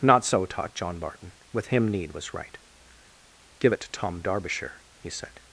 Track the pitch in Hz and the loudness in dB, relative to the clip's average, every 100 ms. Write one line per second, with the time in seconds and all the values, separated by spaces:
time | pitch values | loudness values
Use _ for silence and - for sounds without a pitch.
0 | 131 123 - 104 92 - 78 - 90 85 | 8 6 6 0 0 -4 -6 -6 -6 -4
1 | 80 - 90 - - 117 - 127 113 101 | -8 -8 -18 -20 -6 -6 2 2 4 0
2 | 80 76 - - - - - - - - | -4 -8 -10 -10 -12 -18 -20 -20 -20 -20
3 | - - - - - - 123 104 - - | -20 -20 -20 -20 -20 2 2 2 -6 -6
4 | 98 87 90 98 85 - - - - - | -6 -4 -2 -2 -2 -6 -8 -12 -20 -14
5 | 85 - - - - | -12 -10 -12 -16 -20